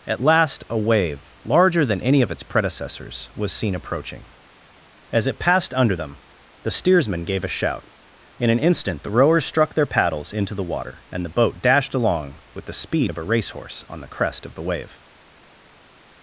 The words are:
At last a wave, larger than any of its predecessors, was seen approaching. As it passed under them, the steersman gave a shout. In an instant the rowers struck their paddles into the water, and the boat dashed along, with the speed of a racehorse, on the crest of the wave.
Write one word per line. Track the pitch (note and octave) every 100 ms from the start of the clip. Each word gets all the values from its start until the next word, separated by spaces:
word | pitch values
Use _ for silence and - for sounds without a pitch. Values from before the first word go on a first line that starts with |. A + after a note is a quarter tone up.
| -
At | A2
last | C3+ D#3+ D#3 - -
a | A#2
wave, | G#2+ A2 E2+ C#2+ - -
larger | - D3 F#3 E3+
than | C3 G2
any | B2 C#3
of | A#2
its | E2
predecessors, | - A2+ G2 - D2+ - - - -
was | - G2+
seen | - A2
approaching. | F2+ - E2 C#2+ D2 - - - - - - - - -
As | A#2+ A2+
it | -
passed | - F3+ -
under | B2+ A#2+
them, | F2 D2 C#2+ - - - -
the | A#2
steersman | - F#3 F#3 A#2 F2
gave | E2 F#2+
a | F2+
shout. | - E2 B1 - - - - - -
In | A#2+
an | A#2
instant | A2+ - - D2+
the | -
rowers | A2 C#3+ E3
struck | - - D#3
their | - C#3+
paddles | - F2+ D#2 D2
into | G#2+ G2+
the | G2
water, | F2+ D2 B1+ B1+ -
and | F#2
the | F2 A#2+
boat | A2 -
dashed | B2 C#3 -
along, | C3 A2+ E2 C#2+ D2 -
with | -
the | -
speed | - - D#3+ G#2+
of | D#2
a |
racehorse, | E2 A#2 - - - - -
on | E2
the | C2+
crest | - F2 -
of | -
the | -
wave. | F2 E2 A#1+ - - - - - - - - - - - - -